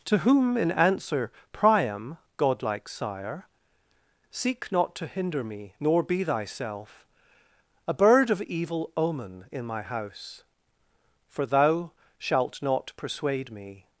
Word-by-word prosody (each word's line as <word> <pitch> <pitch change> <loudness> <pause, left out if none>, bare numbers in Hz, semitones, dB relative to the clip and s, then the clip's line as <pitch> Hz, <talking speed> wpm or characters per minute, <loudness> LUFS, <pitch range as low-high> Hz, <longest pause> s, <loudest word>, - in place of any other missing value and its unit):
To 210 -2 +3
whom 255 -1 +5
in 170 -7 +2
answer 165 - +2 0.2
Priam, 160 - +3 0.2
godlike 120 -7 0
sire: 105 - -7 0.9
"Seek 250 -3 -3
not 175 -2 +1
to - - -6
hinder 180 -8 -4
me; 105 -3 -11
nor 160 +3 +4
be 180 +2 -1
thyself 105 - -6 0.8
A - - 0
bird 235 +5 +7
of 210 - +1
evil 165 -1 -4
omen 120 - -3
in 135 - -7
my 110 -2 -6
house; 110 -4 -9 0.9
For 140 - -3
thou 155 +5 +3 0.3
shalt 130 +2 -1
not 135 -2 -1
persuade 135 -4 -4
me. 100 -2 -15
145 Hz, 125 wpm, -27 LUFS, 110-180 Hz, 0.9 s, bird